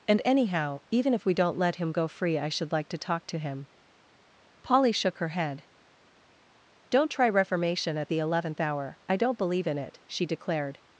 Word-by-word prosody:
And 210 0 +5
anyhow 175 - +2
even 250 +3 +3
if 230 - -1
we 185 - +4
don't 175 -1 +2
let 175 -1 +2
him 170 -2 -3
go 160 0 0
free 165 0 -1
I 150 0 -2
should 155 0 -3
like 155 -2 -1
to 170 - -5
talk 170 +1 -3
to 165 - -5
him." 140 -3 -7 1.0
Polly 255 -1 +5
shook 185 -4 0
her 170 -2 -2
head. 155 -5 -4 1.2
"Don't 285 +4 +4
try 255 -5 +4
reformation 180 -5 +1
at 150 -1 -4
the 160 - 0
eleventh 165 0 -1
hour, 145 -3 -3
I 190 - +2
don't 240 +3 +1
believe 180 -2 0
in 150 -2 0
it," 135 -2 -9
she 180 - -2
declared. 150 -4 -4
170 Hz, 190 wpm, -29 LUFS, 155-190 Hz, 1.2 s, And